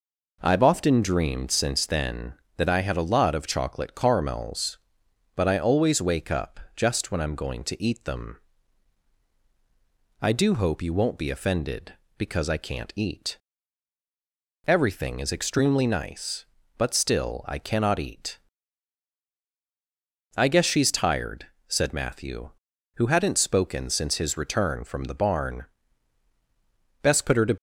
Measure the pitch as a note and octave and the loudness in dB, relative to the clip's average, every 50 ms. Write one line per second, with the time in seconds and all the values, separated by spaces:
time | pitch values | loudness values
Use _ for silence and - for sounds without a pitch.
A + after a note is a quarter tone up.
0 | _ _ _ _ _ _ _ _ - F2 F#2 F#2 B2 C#3+ F3+ - - D#3 C3+ A#2+ | _ _ _ _ _ _ _ _ 2 2 4 6 6 6 6 4 4 4 4 4
1 | G#2 F#2 F2+ F2 E2 C#2+ C2 B1+ B1+ - - - - C#2+ C2+ - - - D#2+ D#2 | 4 2 2 2 2 0 -2 -4 -4 -2 -2 0 0 0 -2 -2 -2 -2 -2 -2
2 | C2+ B1 A#1 A#1 A#1 B1+ - _ _ _ _ - E2+ F2 F2+ F#2+ F#2 G2+ F#2 F2 | -2 -2 -6 -6 -10 -10 -12 _ _ _ _ -2 0 2 2 2 0 0 -2 -2
3 | E2 E2+ A2 C3+ B2+ E2+ D2 D#2 - - - D#2 C2 B1+ - - C2 - _ - | 0 0 2 2 2 2 0 -2 -4 -2 -2 -2 -2 -4 -4 -6 -8 -8 _ 0
4 | - B2 B2 G2 D2+ C2+ A#1 A#1 A#1 A1+ - - - - - _ _ _ _ _ | 2 2 2 2 0 -2 -4 -6 -8 -8 -8 -6 -6 -6 -8 _ _ _ _ _
5 | _ _ _ _ _ _ _ - F2+ F#2+ F#2+ F#2 D2+ A2+ C3+ D3+ D#3+ D#3+ D3 - | _ _ _ _ _ _ _ 0 2 2 2 2 4 4 4 4 4 2 2 2
6 | F2+ F2 E2+ D#2+ - - D#2+ B1+ G1+ - - - - - _ - A2 A#2 B2 - | 2 0 0 0 -2 -2 -4 -4 -4 -6 -12 -20 -20 -18 _ 0 0 0 0 0
7 | - - F#2+ E2+ D#2 D#2 D2+ - C#2+ C2+ B1+ A#1+ B1+ - - - G2+ A#2 A#2 - | -4 -4 -4 -4 -2 -4 -4 -4 -6 -6 -6 -6 -6 -8 -6 -2 -2 -2 -2 -2
8 | _ D2 C2 A#1+ A1+ A1+ A1 - _ _ _ _ _ _ _ _ _ _ _ _ | _ -8 -6 -6 -8 -12 -14 -18 _ _ _ _ _ _ _ _ _ _ _ _
9 | _ _ _ _ _ _ _ _ _ _ _ _ _ _ _ _ _ _ _ _ | _ _ _ _ _ _ _ _ _ _ _ _ _ _ _ _ _ _ _ _
10 | _ _ _ _ - G#2+ A2+ A#2+ G3 G#3+ G3 A#2 G2 E2 D2+ - E2+ E2+ E2 G2 | _ _ _ _ 0 0 2 4 2 2 2 2 2 0 0 0 -2 -2 2 2
11 | A2 B2 - - D#2+ C#2 C2+ - - G2 F2+ E2+ D2 C#2+ B1 - - - - _ | 0 0 0 -4 -4 -4 -4 -2 0 0 0 0 0 -2 -6 -8 -10 -16 -20 _
12 | _ _ _ _ G#2+ - - F2+ D#2 D#2 D#2 D2+ - - C#2 B1 A1+ - - G2+ | _ _ _ _ -8 -2 -2 -2 0 0 -2 -4 -4 -8 -8 -8 -8 -8 -4 -4
13 | G#2+ F2+ - - _ - - _ _ _ _ _ _ _ _ _ _ _ _ _ | -4 -4 -4 -6 _ -10 -10 _ _ _ _ _ _ _ _ _ _ _ _ _
14 | _ _ _ _ _ _ _ _ _ _ _ _ _ - E3+ F3+ C#3+ G#2 F#2 - | _ _ _ _ _ _ _ _ _ _ _ _ _ 2 2 4 4 2 0 -2
15 | D2 B1+ A#1+ B1+ C#2 D2+ F2 - - - - C3+ C3+ C#3+ C#3 C3+ C3 A#2 G#2+ E2+ | -6 -6 -4 -6 -4 -4 -4 -4 -6 -2 2 2 4 4 4 4 2 2 0 -2
16 | C2 - - - - - - - - _ _ _ _ _ _ - A2+ B2 - - | -4 -6 -12 -12 -10 -10 -10 -10 -12 _ _ _ _ _ _ -2 -2 0 0 -2
17 | - - A#2+ D#2 B1 A#1+ A#1 A#1+ - - - C#2+ _ - A2 A2 G#2+ G2+ G2+ D#2+ | 0 2 0 0 0 -2 -6 -8 -8 -8 -8 -8 _ -2 -2 0 2 2 0 0
18 | D2 B1 - - - - - _ _ _ _ _ _ _ _ _ _ _ _ _ | -2 -8 -10 -12 -12 -12 -12 _ _ _ _ _ _ _ _ _ _ _ _ _
19 | _ _ _ _ _ _ _ _ _ _ _ _ _ _ _ _ _ _ _ _ | _ _ _ _ _ _ _ _ _ _ _ _ _ _ _ _ _ _ _ _
20 | _ _ _ _ _ _ _ - A#2+ C#3 C#3+ F3 F3 - - D3+ C3+ - - - | _ _ _ _ _ _ _ 0 2 4 4 4 4 4 2 2 2 2 2 2
21 | - F2 D2+ C2 A#1+ A1+ A1 A#1+ - - _ _ _ _ - - E2+ - - D2 | 2 2 2 0 -2 -6 -10 -12 -16 -20 _ _ _ _ 0 0 0 0 0 -4
22 | C2 A#1+ - - - C2+ B1 A#1 A#1 - - _ _ _ _ _ _ _ _ - | -6 -6 -8 -10 -10 -10 -10 -10 -12 -14 -18 _ _ _ _ _ _ _ _ -2
23 | A#2 A#2+ D#3 F3 G3 F#3 G2+ - - - - F#2+ F#2 - - C2 C2 B1+ - - | 0 2 4 2 2 2 2 0 0 2 4 2 2 2 -4 -6 -4 -4 -4 -2
24 | D#2+ D2 - - E2 D2 - D#2+ D2+ - - A2+ G2+ E2 C2+ A#1+ A#1+ - - C#2 | -2 -2 -2 -2 -2 -4 -2 -4 -6 -2 -2 0 0 0 -2 -4 -8 -8 -8 -8
25 | C2+ B1+ C2 - G#2 G#2 F#2 D#2 C#2 C2 B1 B1 - _ _ _ _ _ _ _ | -6 -8 -2 0 0 0 0 0 -2 -4 -6 -8 -12 _ _ _ _ _ _ _
26 | _ _ _ _ _ _ _ _ _ _ _ _ _ _ _ _ _ _ _ _ | _ _ _ _ _ _ _ _ _ _ _ _ _ _ _ _ _ _ _ _
27 | - C#3 D3 - - - C3+ A#2 A2 G#2 A2 - | 2 2 2 2 2 4 4 4 4 4 2 0